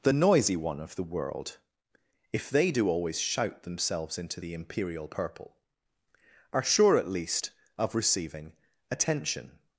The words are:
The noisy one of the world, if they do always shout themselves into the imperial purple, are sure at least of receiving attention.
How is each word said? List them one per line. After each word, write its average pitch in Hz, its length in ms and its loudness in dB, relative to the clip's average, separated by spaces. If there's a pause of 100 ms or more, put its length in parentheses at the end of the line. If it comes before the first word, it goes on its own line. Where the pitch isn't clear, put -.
The - 100 6
noisy 143 440 6
one 80 240 -2
of 82 160 -10
the 95 80 -4
world, 71 540 -6 (760)
if - 180 -4
they 165 220 4
do 117 160 4
always 85 320 0
shout - 440 -2
themselves 87 540 -4
into 85 220 -8
the 85 160 -8
imperial 82 540 -4
purple, - 500 -8 (960)
are 131 120 0
sure 202 340 6
at - 100 2
least 90 440 -4 (260)
of 110 180 -2
receiving 80 600 -2 (360)
attention. - 680 -4 (200)